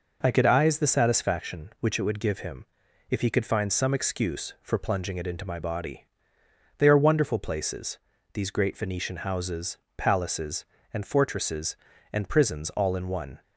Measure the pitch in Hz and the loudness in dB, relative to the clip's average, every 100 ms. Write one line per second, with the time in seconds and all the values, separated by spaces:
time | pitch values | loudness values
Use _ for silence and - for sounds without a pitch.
0 | _ _ 135 165 110 127 160 147 143 143 | _ _ 2 4 6 6 4 2 0 2
1 | 120 113 - 85 - 85 82 - 117 - | 2 2 0 -2 -4 -10 -12 -4 -2 0
2 | 104 104 107 98 90 67 - _ _ _ | -2 0 -2 -2 -6 -10 -18 _ _ _
3 | _ 127 120 123 - 107 104 - 131 135 | _ 0 2 0 0 0 0 0 0 0
4 | - - 101 73 - - - 107 - 98 | -2 -2 -2 -2 -10 -14 -4 -2 0 -2
5 | 92 90 87 85 98 85 82 85 82 65 | -2 -4 -4 -6 -6 -6 -4 -4 -6 -10
6 | _ _ _ _ _ _ _ _ 147 147 | _ _ _ _ _ _ _ _ 6 8
7 | 151 156 147 107 - 78 - 60 - - | 6 4 2 0 -2 -4 -4 -6 -10 -12
8 | _ _ _ - 92 - 98 - 95 92 | _ _ _ -6 -2 0 0 0 -6 -4
9 | - 90 98 92 92 85 85 - _ - | -6 -6 -4 -4 -4 -6 -6 -12 _ -2
10 | 120 98 87 - 76 - - _ _ 110 | 2 2 0 -4 -6 -8 -12 _ _ -8
11 | 98 139 139 95 - 78 80 - _ _ | 0 2 2 0 -4 -4 -6 -10 _ _
12 | _ 107 98 156 113 76 78 - 98 92 | _ -6 2 2 2 0 -6 0 0 0
13 | 92 92 69 73 _ | -4 -4 -6 -12 _